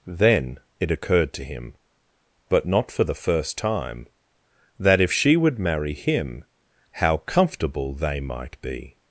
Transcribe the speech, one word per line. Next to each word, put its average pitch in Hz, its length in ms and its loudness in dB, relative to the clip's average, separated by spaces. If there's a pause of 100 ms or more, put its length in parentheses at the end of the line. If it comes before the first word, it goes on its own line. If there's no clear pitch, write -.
Then, 85 540 2 (200)
it 82 120 -2
occurred 82 420 2
to - 100 -12
him, 62 320 -12 (760)
but 90 160 4
not 95 260 0
for - 120 0
the 76 120 0
first 82 420 -2
time, 62 500 -6 (720)
that 95 220 6
if 90 100 4
she 151 260 4
would 156 220 2
marry 78 340 -2
him, 73 500 -4 (500)
how 80 240 2
comfortable 71 760 -2
they 71 260 -4
might 64 420 -10
be! 64 360 -12 (120)